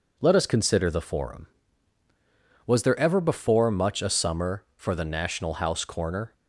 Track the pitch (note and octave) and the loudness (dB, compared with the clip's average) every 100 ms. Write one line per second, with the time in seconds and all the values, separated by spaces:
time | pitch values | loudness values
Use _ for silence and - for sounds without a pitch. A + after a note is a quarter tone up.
0 | _ _ C#3+ F#3 - A#2 - G2 F2 D#2+ | _ _ 4 4 4 0 2 2 2 0
1 | - D#2 C2 - E2 _ _ _ _ _ | -4 -6 -6 -12 -20 _ _ _ _ _
2 | _ _ _ _ _ _ - A#2+ C3 B2 | _ _ _ _ _ _ 0 2 2 2
3 | D#3+ F#3+ E3 - - A2+ A#2 F#2+ G2 - | 2 2 0 -2 2 4 4 2 -2 -2
4 | G2 - F2+ E2 F2+ G2 _ _ - E2+ | -2 -2 -2 -2 -4 -6 _ _ -4 -2
5 | D#2+ D#2+ E2 - E2 D#2 E2 E2 - - | -2 -4 -4 -4 -6 -2 -2 -4 -6 -6
6 | E2 F2+ A2+ _ | -4 -6 -8 _